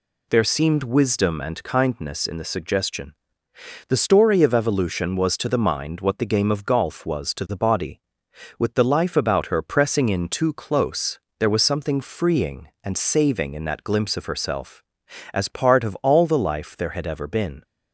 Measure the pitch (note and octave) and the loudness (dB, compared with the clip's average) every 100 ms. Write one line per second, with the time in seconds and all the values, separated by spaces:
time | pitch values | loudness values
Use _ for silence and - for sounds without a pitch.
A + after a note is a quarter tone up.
0 | _ _ _ A#2 G#2+ - D#3+ D3+ B2+ C3+ | _ _ _ 2 2 2 2 0 2 2
1 | C3+ - F2+ D#2+ D2 D#2+ - B2+ C3 A#2+ | 2 2 0 0 -6 -8 -2 0 0 -2
2 | D2 C#2+ - D#2+ D#2 - D#2+ G2 F#2+ - | -6 -4 -4 -6 -6 -8 -2 -2 -2 -8
3 | C#2+ _ _ _ _ - - - _ B2+ | -12 _ _ _ _ -20 -20 -20 _ 0
4 | - G3 A3 G3 C#3+ A#2 A2 G2 F2 - | 6 6 6 6 6 4 2 0 0 -2
5 | F2+ F#2 F#2 - A2+ A#2+ G2+ C#2+ D2 F2 | -2 2 0 0 -2 2 2 0 -6 -2
6 | F#2+ - G#2+ G#2 G#2 G#2 G2+ B2 E2 - | -2 -2 0 0 2 0 0 0 0 -6
7 | E2 D2 C#2+ - F#2 G2 A2+ G#2+ D2 - | -6 -6 -6 -6 -6 -2 0 0 -2 -10
8 | _ _ _ - - - A#2 - B2 D3 | _ _ _ -20 -20 -4 0 2 2 2
9 | F3 D3+ A2 F#2+ - E2+ - C#3+ C#3+ - | 2 0 2 0 0 -4 0 0 2 2
10 | A#2+ F#2 F2 - D#3+ - - D3 D2+ - | 0 0 -2 -2 -2 -4 -4 0 0 -2
11 | - - _ _ A2 G#2+ - C#3+ D3+ C#3 | -6 -8 _ _ 0 2 2 0 0 -4
12 | - - F3 D#3+ D#2 C2+ D2+ _ G2 F#2+ | -4 -2 2 2 0 -6 -18 _ -6 -2
13 | - D#3 D3 A#2+ C#2+ D2+ D#2 D2+ - G#2+ | 2 2 2 0 -4 -4 -6 -6 -2 -2
14 | G#2+ - - D#2 - C#2 - - _ _ | 0 -4 -4 -6 -4 -6 -8 -20 _ _
15 | _ - - G2+ G2+ - C3 B2+ A2+ G2 | _ -20 -8 -6 -6 0 4 4 2 -2
16 | C3 D3+ E3+ D#3 F2 D2+ D#2 - E2+ F2 | 2 4 4 2 0 -4 -8 -6 -6 -4
17 | D#2 D2+ D2 A2 F#2+ C#2+ _ _ _ | -6 -6 -4 -4 -4 -8 _ _ _